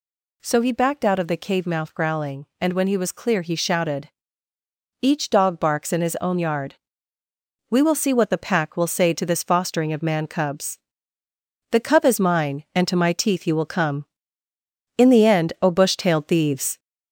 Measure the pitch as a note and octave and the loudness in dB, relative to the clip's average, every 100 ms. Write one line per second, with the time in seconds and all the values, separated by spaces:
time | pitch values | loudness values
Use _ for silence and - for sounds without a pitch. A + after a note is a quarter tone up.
0 | _ _ _ _ - A#3+ B3 A#3 B3+ C#4+ | _ _ _ _ -2 0 0 0 -2 0
1 | G#3+ F#3+ E3 E3+ - F#3+ F3 D#3+ D#3 - | 0 0 -2 -6 -2 -4 -2 -6 -6 -4
2 | D#3+ D#3 C#3+ C#3 C#3+ _ F#3 F3+ F#3+ G3 | -4 -2 -6 -8 -14 _ -2 0 0 0
3 | F3+ - - G#3+ E3+ E3 - E3+ E3 C#3 | -4 -6 -2 -2 -2 -4 -2 -2 -2 -6
4 | C#3+ _ _ _ _ _ _ _ _ _ | -10 _ _ _ _ _ _ _ _ _
5 | B3+ D4 - G#3 F#3+ E3+ D#3+ D3 - E3 | 0 0 0 2 2 0 -2 -2 -4 -2
6 | E3+ - F3+ F3+ E3 D3+ C#3 - _ _ | -2 -2 -4 -2 -2 -4 -8 -14 _ _
7 | _ _ _ _ _ _ _ A#3+ D#4 D4+ | _ _ _ _ _ _ _ 2 2 0
8 | C#4 B3 G#3+ F#3 - F3+ D#3 - E3+ - | 0 0 0 -2 0 -2 -2 -4 -4 0
9 | F3 D#3+ F3 E3+ - F3+ F#3 - D#3 D#3 | 0 0 -2 -4 0 -2 0 -4 -4 -4
10 | D#3+ D#3 D#3 - D3 C#3+ - - _ _ | -2 -4 -4 -4 -6 -6 -12 -14 _ _
11 | _ _ _ _ _ _ _ A#3 - D#4 | _ _ _ _ _ _ _ -2 4 4
12 | D4 A3 F#3 E3+ D3 C#3 - F3+ F3+ F3+ | 4 2 0 0 -2 -6 -4 -2 0 2
13 | E3+ F3 A3+ F#3 F3 D#3 D3+ - D#3 C#3+ | 0 0 -2 -2 -2 -2 -2 -2 -2 -2
14 | D3 _ _ _ _ _ _ _ _ - | -10 _ _ _ _ _ _ _ _ 4
15 | B3+ A#3+ G#3+ F#3+ E3 - F#3 F3 F#3+ - | 6 8 6 4 0 0 0 4 2 2
16 | F#3 D#3 - E3+ D3+ C#3 - - _ _ | 0 0 2 0 2 -2 -6 -8 _ _
17 | _ | _